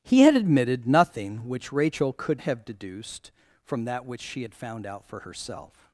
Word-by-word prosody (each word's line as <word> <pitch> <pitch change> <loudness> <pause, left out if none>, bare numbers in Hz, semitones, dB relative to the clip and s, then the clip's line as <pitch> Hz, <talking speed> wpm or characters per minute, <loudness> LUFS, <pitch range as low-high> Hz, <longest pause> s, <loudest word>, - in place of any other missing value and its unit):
He 255 +1 +6
had 300 +1 +10
admitted 130 - +2
nothing 115 -8 +2
which 125 0 -8
Rachel 145 -1 0
could 150 0 -4
have 115 -4 -5
deduced 100 -1 -14 0.3
from 115 - -6
that 125 +1 -6
which 120 -1 -11
she 130 +1 -9
had 115 -5 -12
found 115 -2 -12
out 100 0 -13
for - - -13
herself. - - -14
125 Hz, 180 wpm, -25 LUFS, 115-145 Hz, 0.3 s, had